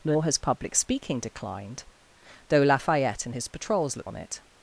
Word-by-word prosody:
Nor 155 Hz, 0 st, +2 dB
has 155 Hz, -4 st, +3 dB
public 125 Hz, -, -3 dB
speaking 255 Hz, -, +1 dB
declined, 105 Hz, -1 st, -10 dB, 0.7 s
though 145 Hz, -2 st, +6 dB
Lafayette 140 Hz, 0 st, +3 dB
and 120 Hz, +1 st, -9 dB
his 120 Hz, -3 st, -5 dB
Patrols 165 Hz, -, -2 dB
look -, -, -11 dB
on -, -, -12 dB
it. -, -, -9 dB
140 Hz, 170 wpm, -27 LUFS, 120-155 Hz, 0.7 s, though